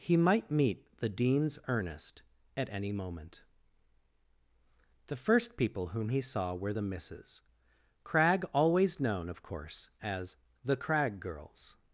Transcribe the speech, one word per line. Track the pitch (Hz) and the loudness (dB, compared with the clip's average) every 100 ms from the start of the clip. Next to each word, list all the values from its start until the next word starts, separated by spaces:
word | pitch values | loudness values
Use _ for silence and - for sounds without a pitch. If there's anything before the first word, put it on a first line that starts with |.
He | - 170 | 4 4
might | 170 220 - | 6 4 2
meet | 147 135 - _ _ | 2 2 2 _ _
the | 113 | -4
Dean's | 101 123 139 151 - - | 0 2 2 0 -4 -2
Ernest | 120 90 76 - - _ _ _ - | -2 -2 -8 -14 -16 _ _ _ -8
at | 131 | -6
any | 101 101 | -4 -4
moment. | 101 92 85 78 - _ _ _ _ _ _ _ _ _ _ _ _ _ _ _ _ | -4 -6 -8 -12 -18 _ _ _ _ _ _ _ _ _ _ _ _ _ _ _ _
The | - | -10
first | 131 - 233 233 - | -6 4 4 4 0
people | 117 98 87 | 0 0 -4
whom | 107 110 | -2 0
he | 135 | -2
saw | 131 107 90 | -2 -2 -2
were | 90 98 | -2 -2
the | 104 | -2
Misses | 101 92 - - - - _ _ _ _ _ _ - | -4 -4 -8 -12 -14 -18 _ _ _ _ _ _ -2
Cragg | 160 165 185 175 | 4 4 4 2
always | 139 160 180 190 - | 4 4 4 2 2
known, | 127 98 85 | 0 0 -4
of | 87 | -8
course, | - 82 76 - - _ | -8 -10 -8 -10 -12 _
as | 107 95 92 - _ _ | -6 -6 -8 -14 _ _
"The | 120 135 | -2 -2
Cragg | - 156 139 98 | 0 0 0 -4
girls." | 92 76 76 - - - _ | -8 -10 -14 -16 -18 -18 _